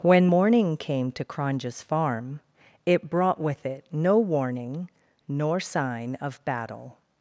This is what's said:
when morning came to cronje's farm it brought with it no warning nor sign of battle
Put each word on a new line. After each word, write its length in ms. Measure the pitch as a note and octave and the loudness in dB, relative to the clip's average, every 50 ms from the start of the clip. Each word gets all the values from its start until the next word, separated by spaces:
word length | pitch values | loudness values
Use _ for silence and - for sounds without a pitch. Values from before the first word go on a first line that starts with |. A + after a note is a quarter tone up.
| - | 6
when 260 | E3+ F3+ F3+ F3+ | 6 6 6 6
morning 520 | F3+ F3 F3+ F#3+ G#3+ A#3 A#3+ G#3 E3+ D#3 | 6 6 6 6 6 4 4 4 2 -2
came 340 | D3+ - - C#3+ C3 B2+ B2+ | -4 -4 -4 -2 -2 -2 -4
to 120 | A#2+ - D3 | -4 -6 -10
cronje's 560 | - - - C#3+ C#3 C#3 C3 - B2 A#2+ - | -8 -6 -4 -2 -2 -2 -2 -4 -6 -10 -10
farm 600 | - _ D#3 D#3+ D#3+ C#3+ A#2+ A2 A#2+ C3 C#3+ D3+ _ _ _ _ _ _ _ _ _ | -6 _ -2 0 0 0 -2 -4 -6 -10 -12 -14 _ _ _ _ _ _ _ _ _
it 240 | F3 F3 E3+ - D3 | 2 2 2 0 -2
brought 320 | E3+ F3 F#3 F#3 - - | -2 0 2 0 0 0
with 240 | C#3+ D#3 C#3 _ - | -2 -4 -4 _ -6
it 180 | C3 C3+ C3+ _ _ | -8 -8 -8 _ _
no 280 | E3 D3+ E3 F3+ G3+ A3+ | -4 0 2 4 4 4
warning 720 | A3+ F#3+ D#3 C#3+ C3 B2+ B2 B2 A#2+ B2 C3+ E3 F3+ F3 _ _ _ _ _ _ _ | 4 2 0 0 0 0 -2 -6 -6 -8 -8 -8 -10 -12 _ _ _ _ _ _ _
nor 320 | - C#3+ C#3+ D3+ D3+ E3 F#3+ | -6 -2 -2 0 0 0 -2
sign 600 | - - - E3+ C#3 C3 A#2+ A#2 A#2 B2 C3 - | -4 -4 -4 -2 -2 -2 -4 -6 -6 -8 -8 -6
of 180 | C#3+ C#3+ B2+ - _ | -8 -10 -10 -8 _
battle 540 | D3+ C3 A#2 A#2 - G#2+ A2+ A#2+ C3 - _ _ _ _ _ | -6 -4 -4 -6 -8 -12 -14 -16 -18 -20 _ _ _ _ _